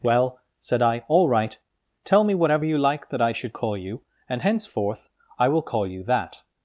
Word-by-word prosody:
'Well,' 125 +2 +2 0.2
said 125 - -1
I, 120 0 +2
'all 170 +1 +5
right: 110 -2 +1 0.5
tell 200 +2 +5
me 210 -1 +2
whatever 155 -4 +2
you 155 -1 0
like 140 +1 0
that - - -3
I 115 0 +3
should 120 0 -6
call 110 -4 -3
you, 100 +6 -8 0.3
and 125 -1 -3
henceforth 195 - -2 0.3
I 125 - +4
will 160 +3 +2
call 110 -9 -2
you 95 0 -9
that.' - - -2
125 Hz, 200 wpm, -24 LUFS, 115-155 Hz, 0.5 s, all